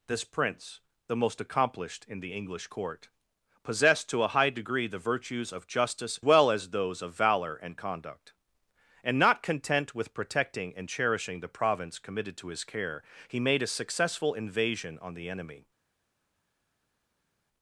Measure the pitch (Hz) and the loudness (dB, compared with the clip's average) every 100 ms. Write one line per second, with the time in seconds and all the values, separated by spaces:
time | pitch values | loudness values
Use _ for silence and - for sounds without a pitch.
0 | - 117 - - 123 92 - - _ _ | -2 -4 -2 0 0 -2 -16 -20 _ _
1 | - 117 117 - 101 135 127 - 85 - | -4 2 2 0 -2 2 2 0 -8 -8
2 | - 98 90 101 95 87 - - 90 80 | -10 -10 -8 -8 -6 -8 -8 -6 -6 -6
3 | - _ _ _ _ _ - 110 151 156 | -16 _ _ _ _ _ -6 6 6 6
4 | - 123 107 139 139 120 110 127 117 95 | 2 2 2 4 2 0 -2 -2 -2 -2
5 | 110 123 - 123 113 92 - 123 120 - | -2 -2 -2 -6 -6 -8 -4 0 2 0
6 | 117 - 131 156 135 107 92 101 92 90 | -6 0 8 8 8 4 0 0 0 -2
7 | 87 85 110 101 87 76 87 85 101 87 | -8 2 4 4 0 -6 -10 -8 -6 -6
8 | 76 - - _ _ _ _ _ _ _ | -10 -16 -20 _ _ _ _ _ _ _
9 | 123 127 202 233 - 151 - 147 143 117 | -2 4 4 4 0 -2 2 0 2 -6
10 | 110 - 104 143 131 - 92 92 92 - | -6 -6 -2 0 0 -4 -8 -8 -10 -2
11 | 123 107 - 90 85 - 113 98 85 - | 0 0 -4 -8 -10 -2 0 0 -4 -10
12 | - 101 98 - 92 82 - 110 90 73 | -8 -6 -6 -10 -10 -10 -8 -6 -6 -8
13 | - - - 123 127 139 123 - - - | -14 -20 -8 -2 2 2 0 -4 -6 -2
14 | 170 - 151 113 107 98 113 110 87 80 | -2 0 -2 -2 -4 0 0 -2 -8 -10
15 | 90 85 85 92 82 71 _ _ _ _ | -12 -10 -8 -8 -10 -14 _ _ _ _
16 | _ _ _ _ _ _ _ _ _ _ | _ _ _ _ _ _ _ _ _ _
17 | _ _ _ _ _ _ | _ _ _ _ _ _